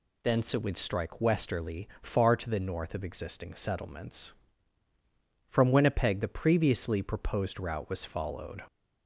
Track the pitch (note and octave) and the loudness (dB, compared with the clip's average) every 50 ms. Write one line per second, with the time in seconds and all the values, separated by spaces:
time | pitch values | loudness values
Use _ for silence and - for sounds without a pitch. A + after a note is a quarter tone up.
0 | _ _ _ _ _ B2 A#2 A2+ A2 - - A#2 A2 G#2 F2 - - - - F2+ | _ _ _ _ _ 2 2 2 2 2 0 0 -2 -4 -4 -4 -4 -2 -2 -2
1 | E2 - - - A2+ A2+ G#2+ - - - F#2+ E2+ D#2+ E2+ E2 E2 G2+ - - - | -2 -4 -6 -2 0 0 2 0 -2 -4 -4 -4 -4 -6 -8 -10 -10 -12 -18 -18
2 | - - - B2+ A#2 A#2 A#2+ - - A#2+ A2 G2+ F#2 F#2+ F2 E2 D#2+ - - G2 | -16 -2 2 4 6 6 6 4 2 -2 -2 -2 -2 -2 -4 -4 -6 -6 -6 -6
3 | F#2+ E2+ - - E2+ - - - E2+ F2+ F2 - - A2 F#2+ E2 - - C#2+ D2+ | -6 -4 -4 -4 -4 -4 -6 -6 -6 -6 -2 -2 0 0 -2 -4 -6 -10 -12 -12
4 | G#2 B2 - - - - - _ _ _ _ _ _ _ _ _ _ _ _ _ | -12 -6 -6 -4 -6 -6 -8 _ _ _ _ _ _ _ _ _ _ _ _ _
5 | _ _ _ _ _ _ _ _ _ _ - - B2+ B2+ B2+ C#3 C#3+ C#3+ - - | _ _ _ _ _ _ _ _ _ _ 4 4 6 6 6 6 6 6 4 2
6 | - A2+ G2 G2+ G#2+ G2+ _ - - D#3 E3+ F3 D#3+ C#3 A#2+ - - - A2 G2 | 2 2 2 0 -2 -6 _ 0 2 4 4 6 4 4 2 2 2 0 0 -2
7 | F#2+ - - G2+ - - - G#2 G2 F#2 - - F#2 E2+ D#2+ D#2 C2+ - F#2+ - | 0 -4 -6 -4 -2 -2 -2 0 -2 -2 -4 -6 -4 -4 -4 -6 -4 -4 -4 -4
8 | - - - E2 D#2 D2+ D2+ - D#2 - - G2+ - - _ _ _ _ _ _ | -4 -4 -4 -6 -4 -4 -6 -8 -10 -10 -12 -14 -16 -18 _ _ _ _ _ _
9 | _ | _